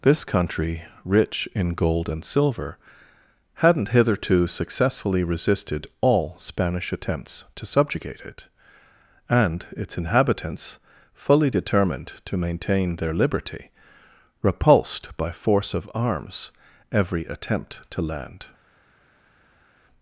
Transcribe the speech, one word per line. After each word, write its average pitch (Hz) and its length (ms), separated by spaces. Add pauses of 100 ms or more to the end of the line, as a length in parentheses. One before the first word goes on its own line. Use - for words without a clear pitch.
This 147 220
country, 82 580 (220)
rich 98 480
in 87 220
gold 82 340
and 80 160
silver, 131 540 (760)
hadn't 165 340
hitherto 104 580
successfully - 760
resisted 85 600 (160)
all 92 380
Spanish 87 520
attempts - 520 (120)
to - 120
subjugate 101 540
it, - 260 (800)
and 104 420
its - 280
inhabitants, 90 800 (340)
fully 147 380
determined 87 640 (100)
to - 140
maintain 87 580
their 82 180
liberty, - 580 (680)
repulsed - 760
by 82 140
force 104 420
of 85 200
arms 107 580 (420)
every 87 320
attempt - 640
to - 120
land. 78 460 (1500)